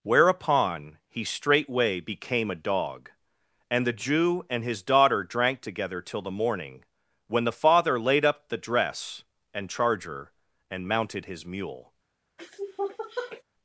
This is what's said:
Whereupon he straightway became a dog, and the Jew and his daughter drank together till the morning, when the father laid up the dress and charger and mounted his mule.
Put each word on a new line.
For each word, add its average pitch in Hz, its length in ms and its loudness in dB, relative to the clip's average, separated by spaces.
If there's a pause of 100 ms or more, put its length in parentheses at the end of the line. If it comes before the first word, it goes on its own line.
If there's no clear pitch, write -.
Whereupon 117 920 2 (100)
he 117 160 -8
straightway 123 760 2
became 110 500 -4
a 87 120 -6
dog, 80 500 -2 (580)
and 123 160 2
the 120 80 2
Jew 165 560 0
and 117 140 -2
his 113 180 -4
daughter 135 420 4
drank 123 380 0
together 92 400 -6
till 104 220 -8
the 95 80 -6
morning, 95 540 -4 (420)
when 120 160 2
the 120 80 2
father 160 480 4
laid 139 260 2
up - 240 0
the 117 80 -4
dress - 680 -4 (300)
and 98 160 -6
charger 87 640 -2 (400)
and 92 160 -8
mounted 107 380 -2
his 82 200 -12
mule. 85 480 -10 (1700)